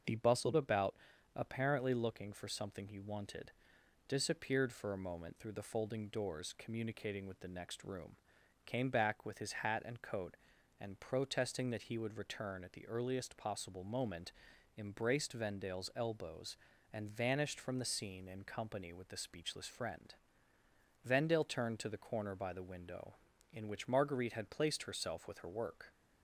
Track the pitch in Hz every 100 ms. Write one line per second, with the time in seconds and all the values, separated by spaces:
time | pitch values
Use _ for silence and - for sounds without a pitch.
0 | - 113 117 123 127 156 135 104 98 -
1 | - - _ - - - 135 143 131 120
2 | 113 - 101 98 104 - 107 - 101 101
3 | 101 104 101 - - - - - _ _
4 | - 135 - 160 - 135 131 - 107 98
5 | 92 85 82 - 113 101 - 113 110 110
6 | 104 110 101 78 90 - - 113 113 -
7 | 107 101 98 92 90 90 87 - 95 95
8 | 78 - _ - _ _ - 120 131 123
9 | 107 - 113 - 107 - 110 110 - 120
10 | - 104 87 - - - _ _ 101 95
11 | - 131 135 - 127 - 127 113 - 117
12 | 110 107 98 - 104 92 90 - - 113
13 | 123 131 - - 110 101 - 92 95 123
14 | 120 85 90 - - - _ - 104 101
15 | 113 143 - 120 107 98 95 92 92 123
16 | 117 110 85 82 - - - - _ 110
17 | 104 104 120 139 147 - - 127 120 -
18 | 104 92 95 95 98 - 110 104 85 87
19 | 92 - - 87 82 95 - - 117 82
20 | - - _ _ _ _ _ _ _ _
21 | 117 131 160 165 151 - 117 110 110 104
22 | - 113 104 98 95 90 92 90 87 90
23 | - - - _ - 117 107 101 - 131
24 | 143 131 120 117 101 - 151 - - -
25 | 92 82 - - 85 101 107 - - _
26 | _ _